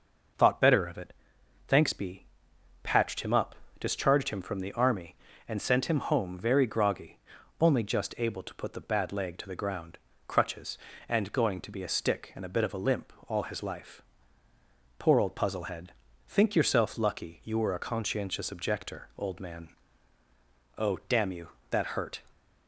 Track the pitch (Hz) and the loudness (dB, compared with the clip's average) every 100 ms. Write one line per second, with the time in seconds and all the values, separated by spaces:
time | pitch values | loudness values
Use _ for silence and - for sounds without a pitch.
0 | _ _ _ - 117 - 135 117 87 85 | _ _ _ 4 4 8 6 6 2 -8
1 | 90 - _ _ _ _ - 135 156 - | -12 -16 _ _ _ _ 2 4 4 -2
2 | 95 95 - _ _ _ - - - 117 | -6 -6 -18 _ _ _ -20 -14 2 2
3 | - - 107 113 - - - - - - | 2 -2 2 2 2 -10 -20 -6 -4 0
4 | - 143 - 101 - 98 95 117 127 101 | 4 4 2 -6 -4 -4 -4 2 2 2
5 | 85 - - - - 107 - 127 - 156 | -6 -18 -20 -20 -6 -6 2 0 2 -2
6 | - 143 92 90 110 139 120 113 104 98 | 2 0 0 -4 2 2 2 2 0 0
7 | 82 - - - - _ 165 135 104 110 | -10 -20 -20 -20 -20 _ 4 4 2 -2
8 | - - 117 98 - - - 92 - 107 | -2 -2 -2 -2 -12 -8 -8 -8 -2 -2
9 | 92 101 92 85 98 90 101 92 85 - | 0 -2 -4 -6 -10 -4 -4 -4 -10 -18
10 | _ _ - - - - - - - - | _ _ 0 2 2 -4 -12 -14 -16 -20
11 | - 117 98 - 113 92 - 101 90 - | -2 0 0 2 2 0 -6 -8 -4 -2
12 | - 101 - - 92 107 107 95 110 113 | 0 -2 -6 -10 -4 0 0 0 0 0
13 | - - - 107 - - 101 90 - - | -4 -20 -4 -4 -2 -6 -6 -8 -12 -20
14 | _ _ _ _ _ _ _ _ _ _ | _ _ _ _ _ _ _ _ _ _
15 | - 135 98 - 101 95 85 85 87 - | 4 4 2 0 -2 -2 -8 -10 -12 -20
16 | _ _ _ - 214 160 143 123 107 - | _ _ _ 2 4 4 4 4 2 0
17 | 107 - 85 82 110 110 107 90 - 113 | -2 -2 -12 -12 -4 0 0 -2 -4 -4
18 | 107 107 98 - - 90 - 107 - 78 | -2 -4 -4 -6 -6 -6 -2 -2 -4 -14
19 | - - 101 90 92 85 85 _ _ _ | -14 -6 -6 -6 -10 -10 -14 _ _ _
20 | _ _ _ _ _ _ _ - 107 92 | _ _ _ _ _ _ _ -2 -2 -2
21 | - 117 98 87 82 - _ 110 92 - | 0 0 0 -4 -10 -18 _ -2 0 -4
22 | 90 - - - _ _ | -6 -10 -16 -20 _ _